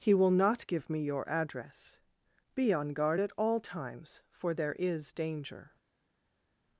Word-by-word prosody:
He 205 -3 +7
will 190 -1 +6
not 200 +6 +4
give 165 -4 -3
me 155 -1 -1
your 145 -2 -2
address. 160 0 -5 0.6
Be 255 -6 +4
on 145 -3 -1
guard 155 +5 +2
at 200 +1 0
all 225 +2 +3
times, 160 - -9
for 170 -2 -3
there 150 -3 -1
is 170 -5 -2
danger. 155 -3 -6
165 Hz, 150 wpm, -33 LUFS, 150-195 Hz, 0.6 s, He